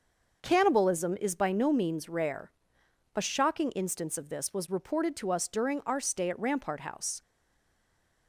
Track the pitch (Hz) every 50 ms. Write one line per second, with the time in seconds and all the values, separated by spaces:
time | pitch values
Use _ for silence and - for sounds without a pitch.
0 | _ _ _ _ _ _ _ _ - - 330 359 392 403 269 214 190 185 180 160
1 | 175 175 185 - - 202 175 - 196 190 190 202 247 302 302 247 190 165 165 156
2 | 151 - 170 165 160 147 135 - - - _ _ _ _ _ _ _ _ _ _
3 | _ _ _ 214 - - - - 269 311 320 - 320 254 - 190 185 180 - -
4 | 170 156 - 170 147 147 156 143 143 - - 196 170 170 190 180 _ - 302 311
5 | 330 339 285 - 226 190 180 170 - - - 214 233 269 285 285 - - 247 277
6 | - - - - 180 175 180 - 196 254 285 262 - - 147 147 139 - - -
7 | - - - - _ _ _ _ _ _ _ _ _ _ _ _ _ _ _ _
8 | _ _ _ _ _